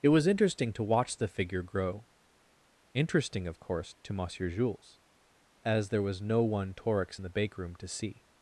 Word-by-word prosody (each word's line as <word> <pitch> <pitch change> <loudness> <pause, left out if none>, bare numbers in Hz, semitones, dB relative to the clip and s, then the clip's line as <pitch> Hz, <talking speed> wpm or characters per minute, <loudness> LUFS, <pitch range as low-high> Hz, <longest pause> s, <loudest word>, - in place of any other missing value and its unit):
It 145 - +8
was 155 +1 +8
interesting 190 - +4
to 110 - -2
watch 115 +3 +3
the 110 - 0
figure 90 -1 -2
grow: 95 +3 -3 0.9
interesting, 135 - +2
of 85 0 -8
course, - - -5
to - - -8
Monsieur 90 -1 -3
Jules, 115 +5 -2 0.6
as 110 -3 +2
there 110 -1 +2
was 100 0 -2
no 110 +2 +4
one 100 -4 0
torix 100 -1 -1
in 95 - -10
the 90 +2 -11
bake 105 -1 0
room 90 -2 -7
to 95 - -12
see. 105 +2 -6
105 Hz, 185 wpm, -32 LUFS, 95-115 Hz, 0.9 s, It